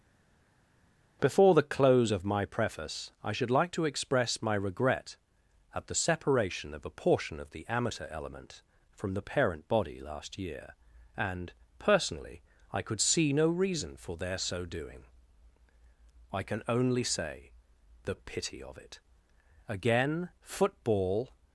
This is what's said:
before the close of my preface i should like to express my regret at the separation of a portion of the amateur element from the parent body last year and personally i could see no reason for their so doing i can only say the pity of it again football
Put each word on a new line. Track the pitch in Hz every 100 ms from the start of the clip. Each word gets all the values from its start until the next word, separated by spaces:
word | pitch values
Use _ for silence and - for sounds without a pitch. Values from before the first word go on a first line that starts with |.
| _ _ _ _ _ _ _ _ _ _ _ _
before | 139 - 196
the | 156
close | - - 135 127 113
of | 101
my | 98 101 98
preface | - 107 - 76 - - _
i | 101
should | 104 117
like | 131 175
to | -
express | 160 - - 127 117 -
my | 110
regret | 104 98 92 127 98 - - _ _ _ _ _
at | - -
the |
separation | - - 160 - 127 95 - 76
of | 76 90
a |
portion | - - 139 - 73
of | 73
the | 82 80
amateur | 120 120 - 76
element | 80 69 67 - - _ _ _
from | - 101
the | 95
parent | - - 117 78 -
body | 113 82 64
last | 69 73 - -
year | 92 67 - - _ - - -
and | 104 90 87 - _ _
personally | - 202 - 76 60 - _ _ -
i | 101
could | - 107
see | - - 151
no | 139 160
reason | 170 190 165 82 69
for | - 82
their | 92 92
so | - 90
doing | 90 85 67 64 - - _ _ - _ _ _ - _ - - -
i | 98
can | 95 107 -
only | 117 127 123
say | 117 - 80 69 - - _ _ _ -
the | -
pity | 92 - - - 64
of | 67 -
it | - - _ _ _ _ _ - -
again | 101 117 117 139 160 175 _
football | - - 196 - - 104 92 101 127 _ _